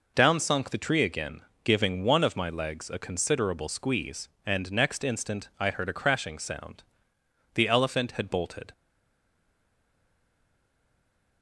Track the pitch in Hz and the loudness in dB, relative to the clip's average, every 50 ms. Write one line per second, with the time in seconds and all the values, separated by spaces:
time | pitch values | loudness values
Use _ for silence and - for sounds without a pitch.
0 | _ _ _ - 123 147 165 160 - - 151 139 131 - - 113 - - 160 160 | _ _ _ 6 8 8 6 4 2 0 0 0 0 -2 -6 -6 -2 0 2 2
1 | 123 90 - 80 78 71 - - - _ _ _ _ - 107 101 107 95 92 92 | 2 2 0 -4 -6 -6 -8 -12 -18 _ _ _ _ 4 4 6 4 2 2 0
2 | 92 113 143 165 165 120 - 101 90 85 82 82 80 78 78 76 - - - 92 | 2 4 4 4 4 2 0 -2 -4 -4 -4 -4 -6 -6 -6 -8 -10 -10 -10 -10
3 | - - 90 87 - - 151 139 110 95 87 80 78 76 - - - 131 131 98 | -8 -8 -6 -4 0 0 0 0 2 -2 -2 -4 -6 -8 -8 -6 -2 -2 -2 -2
4 | 73 67 - - - _ _ _ _ 107 98 95 92 92 98 110 135 - - - | -4 -6 -10 -12 -14 _ _ _ _ -2 -2 -2 -2 -2 0 0 0 0 0 -4
5 | - 135 113 - - - 104 104 - - _ _ 98 98 - - 92 92 90 - | -4 -4 -4 -4 -4 -6 -6 -6 -8 -12 _ _ -2 -2 -2 -2 -6 -6 -6 -2
6 | - 143 - - - - 78 - - - 76 - - 82 82 - _ _ _ _ | 0 0 0 0 -2 -10 -10 -10 -8 -8 -8 -10 -10 -16 -18 -20 _ _ _ _
7 | _ _ _ _ _ _ _ _ _ _ _ - 113 104 113 123 131 135 - 131 | _ _ _ _ _ _ _ _ _ _ _ 2 4 6 6 4 4 4 0 -2
8 | 120 117 - - 104 95 - 90 85 - - - - - - _ _ _ _ _ | -2 -2 -4 -6 -4 -2 -2 -2 -2 -4 -8 -14 -16 -16 -20 _ _ _ _ _
9 | _ _ _ _ _ _ _ _ _ _ _ _ _ _ _ _ _ _ _ _ | _ _ _ _ _ _ _ _ _ _ _ _ _ _ _ _ _ _ _ _
10 | _ _ _ _ _ _ _ _ _ _ _ _ _ _ _ _ _ _ _ _ | _ _ _ _ _ _ _ _ _ _ _ _ _ _ _ _ _ _ _ _
11 | _ _ _ _ _ _ _ _ | _ _ _ _ _ _ _ _